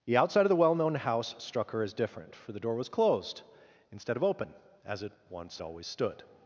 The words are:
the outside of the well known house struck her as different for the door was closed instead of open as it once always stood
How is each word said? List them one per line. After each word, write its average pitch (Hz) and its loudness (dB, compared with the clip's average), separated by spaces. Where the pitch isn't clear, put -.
the 120 4
outside 175 6
of 196 4
the 190 6
well 170 6
known 160 2
house 117 -2
struck - -4
her 113 -2
as 101 -4
different 104 -6
for - -14
the 101 -10
door 113 -4
was 123 -6
closed 180 2
instead 113 -6
of 127 0
open 185 -2
as 98 -8
it 101 -10
once 85 -12
always 82 -12
stood - -6